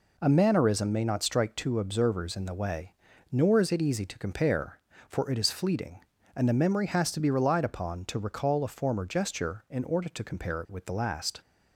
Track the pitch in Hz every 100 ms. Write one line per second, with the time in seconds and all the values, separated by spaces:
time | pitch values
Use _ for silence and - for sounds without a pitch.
0 | _ _ 151 147 208 196 117 104 104 107
1 | 113 104 - 127 107 - 135 117 98 107
2 | 120 95 85 - 92 90 101 82 90 _
3 | _ - _ 127 175 220 185 170 156 113
4 | 95 - 104 - 156 87 67 - _ -
5 | - - 135 120 107 - 190 165 - 90
6 | _ _ _ - 123 120 170 202 202 180
7 | 160 - 151 135 131 170 131 - 87 87
8 | 92 117 101 - 139 147 151 - 135 107
9 | 90 175 196 - 82 104 _ 131 - 170
10 | 175 - 107 87 92 82 - 98 - 95
11 | 117 78 - - _ _ _